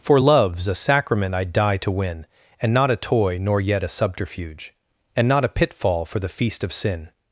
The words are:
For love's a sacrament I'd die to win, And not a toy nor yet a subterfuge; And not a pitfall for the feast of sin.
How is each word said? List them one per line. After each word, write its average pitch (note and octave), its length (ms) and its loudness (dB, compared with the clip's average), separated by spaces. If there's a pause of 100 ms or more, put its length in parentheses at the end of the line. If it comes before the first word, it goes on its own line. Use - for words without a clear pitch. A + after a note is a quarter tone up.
For C#3 180 6
love's G#2 520 4
a F#2 60 -2
sacrament G#2+ 600 0
I'd F#2 160 -2
die G#2 260 2
to G2+ 140 -2
win, F2+ 340 -4 (360)
And A2+ 120 0
not C3 160 2
a A#2+ 60 2
toy G2+ 420 0
nor G2+ 220 0
yet G2 240 0
a F2+ 60 -6
subterfuge; F2 840 -6 (420)
And A#2+ 120 0
not C3+ 160 2
a A2 60 0
pitfall F2 560 -2
for - 140 -6
the F2+ 100 -4
feast - 340 -4
of F#2+ 80 -6
sin. E2 380 -4 (220)